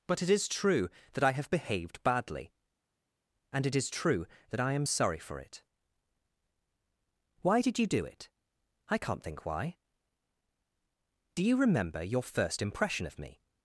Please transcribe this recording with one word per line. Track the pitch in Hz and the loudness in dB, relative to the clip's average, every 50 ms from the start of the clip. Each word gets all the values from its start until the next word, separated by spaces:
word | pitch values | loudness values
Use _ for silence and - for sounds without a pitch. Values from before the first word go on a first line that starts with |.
| _ | _
But | - 180 - | -2 -2 0
it | 180 170 | 4 2
is | 202 202 - | 4 2 2
true | - - - - 196 180 127 90 90 - - - - - | -4 -4 0 2 2 4 4 0 -2 -4 -16 -20 -10 -2
that | - 139 | 2 2
I | 135 | 2
have | 131 143 143 - | 2 2 -2 -2
behaved | - 170 - - 110 90 85 87 - - _ | -2 -2 0 -2 -4 -2 -4 -8 -12 -2 _
badly; | 131 123 123 113 - 78 67 - - _ _ _ _ _ _ _ _ _ _ _ _ _ _ _ _ _ _ _ _ | 2 2 2 -2 -4 -8 -10 -10 -12 _ _ _ _ _ _ _ _ _ _ _ _ _ _ _ _ _ _ _ _
and | - 139 135 | -4 -2 0
it | 139 131 | 2 0
is | 139 123 - | 0 -2 -2
true | - - - 175 127 87 85 - - - _ _ | -6 -2 0 2 2 2 -2 -6 -14 -20 _ _
that | - 117 | -4 -2
I | 127 135 | -2 0
am | 135 143 147 | 0 0 0
sorry | - - - 123 98 82 78 | 0 0 2 2 0 0 -2
for | - - 78 67 | -8 -10 -10 -10
it." | 69 - - - _ _ _ _ _ _ _ _ _ _ _ _ _ _ _ _ _ _ _ _ _ _ _ _ _ _ _ _ _ _ _ _ _ _ _ _ | -10 -14 -20 -20 _ _ _ _ _ _ _ _ _ _ _ _ _ _ _ _ _ _ _ _ _ _ _ _ _ _ _ _ _ _ _ _ _ _ _ _
"Why | - 170 208 240 | 2 4 4 4
did | 247 262 220 - | 4 2 2 2
you | 233 | 2
do | 196 151 110 80 | 2 2 0 0
it? | 64 - _ - - _ _ _ _ _ _ _ _ _ _ _ - | -4 -10 _ -20 -20 _ _ _ _ _ _ _ _ _ _ _ -4
I | 214 226 | -4 -4
can't | - - 95 - | -2 -4 -4 -4
think | - 85 76 - - | -4 -10 -12 -8 -6
why." | 82 78 78 113 165 - _ _ _ _ _ _ _ _ _ _ _ _ _ _ _ _ _ _ _ _ _ _ _ _ _ _ _ _ _ _ _ _ | -4 -4 -4 -4 -6 -8 _ _ _ _ _ _ _ _ _ _ _ _ _ _ _ _ _ _ _ _ _ _ _ _ _ _ _ _ _ _ _ _
"Do | 170 | 0
you | 180 226 254 | 2 2 4
remember | 254 277 240 175 117 92 85 78 80 85 | 4 6 4 4 4 2 0 -4 -6 -6
your | 95 120 123 | -2 -2 -2
first | - - - - 98 85 - - | -2 -2 0 0 0 0 0 -2
impression | 104 101 - - 214 190 - - 90 | -4 -4 -2 -2 -2 -2 -2 -4 -6
of | 73 - | -6 -6
me?" | - 73 - - _ _ _ _ _ | -10 -12 -12 -14 _ _ _ _ _